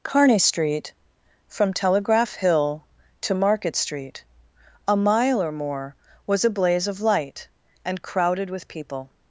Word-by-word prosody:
Kearney 275 -6 +5
Street 150 -4 +2 0.6
from 200 -3 -1
Telegraph 205 +5 +2
Hill 155 -4 0 0.3
to 195 - 0
Market 195 -3 +1
Street, 135 - -4 0.6
a 205 - +4
mile 215 +3 +2
or 160 - -3
more, 145 -2 -6 0.3
was 200 -1 +1
a 235 - +5
blaze 180 -3 +1
of 200 0 -6
light, 205 -11 -1 0.4
and 185 0 -4
crowded 180 +2 -1
with 185 -1 -8
people. 135 -4 -10
185 Hz, 135 wpm, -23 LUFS, 150-205 Hz, 0.6 s, Kearney